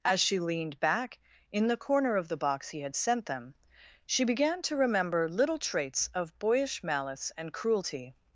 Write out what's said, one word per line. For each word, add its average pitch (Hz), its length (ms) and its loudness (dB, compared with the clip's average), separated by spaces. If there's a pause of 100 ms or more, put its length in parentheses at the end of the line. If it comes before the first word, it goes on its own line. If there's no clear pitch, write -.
As 190 160 4
she 196 200 2
leaned 165 400 -2
back 202 400 0 (320)
in 214 160 2
the 233 100 2
corner 269 400 2
of 175 100 0
the 165 100 -2
box 139 320 0
he 151 120 -8
had 139 140 -8
sent 240 320 0
them, 131 260 -6 (540)
she - 160 2
began 294 400 2
to 311 120 -2
remember 180 540 2
little 285 300 0
traits - 560 -2
of 175 240 -4
boyish 262 440 0
malice 139 540 -4
and 160 160 -8
cruelty. 175 640 -2 (200)